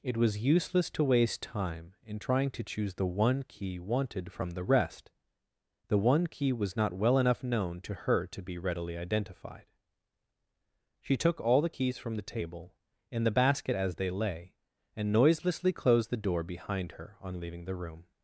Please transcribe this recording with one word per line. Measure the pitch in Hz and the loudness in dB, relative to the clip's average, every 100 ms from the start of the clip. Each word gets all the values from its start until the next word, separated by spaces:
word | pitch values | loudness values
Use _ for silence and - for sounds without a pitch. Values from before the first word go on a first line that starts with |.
It | 135 113 | -2 2
was | 113 104 | 2 2
useless | 123 170 - 180 170 | 2 2 4 0 0
to | - | 0
waste | 143 123 117 - | 4 6 4 0
time | - 107 92 80 85 _ | -6 -4 -2 -4 -10 _
in | 110 107 | -8 -6
trying | - 131 139 | 0 0 0
to | - | -4
choose | 113 - 104 | -6 -2 -4
the | - | 0
one | 92 90 113 135 | -2 2 2 2
key | 135 - 95 90 | -4 -8 -6 -6
wanted | 92 127 135 98 90 | -4 -2 -2 -6 -8
from | - 90 | -6 -6
the | 87 | -4
rest, | 95 131 95 - _ _ _ _ _ _ _ _ _ | 2 2 2 -6 _ _ _ _ _ _ _ _ _
the | 104 | 2
one | 110 147 | 4 2
key | 175 - 139 | 0 -2 -2
was | 120 98 | 0 -2
not | 110 107 | 0 -2
well | 95 110 135 | 2 2 4
enough | 127 123 | 4 2
known | 123 117 90 87 | 0 0 0 -4
to | - | -6
her | 95 - 107 | -6 0 0
to | 87 - | 0 -8
be | 90 87 | -8 -4
readily | 90 87 85 85 | -2 -2 -4 -6
identified. | 87 107 101 - - - - _ _ _ _ _ _ _ _ _ _ _ _ _ | -2 -2 -2 -10 -14 -14 -20 _ _ _ _ _ _ _ _ _ _ _ _ _
She | - 135 | -2 2
took | 170 165 | 2 2
all | 117 131 | 4 4
the | 165 | 2
keys | - 127 - | -2 -2 -2
from | 117 | -6
the | 110 - | -6 -6
table, | - 82 85 82 _ _ _ _ | -6 -6 -8 -14 _ _ _ _
in | 120 | 0
the | 113 | 2
basket | 110 127 139 - | 4 2 2 -2
as | 101 95 | 0 0
they | 85 95 | 0 -2
lay, | 92 107 85 87 _ _ _ _ - | -2 -4 -4 -12 _ _ _ _ -4
and | 104 | 2
noiselessly | 107 143 165 180 - 185 | 6 6 4 -2 0 -2
closed | - 127 120 110 | 2 4 4 2
the | 113 | -2
door | 98 87 | 0 0
behind | 85 87 - 95 87 | -2 -8 -4 -4 -4
her | - 85 - | -8 -16 -10
on | 95 92 | -8 -6
leaving | 85 87 | -6 -8
the | 87 | -6
room. | 92 87 80 - _ | -6 -6 -10 -18 _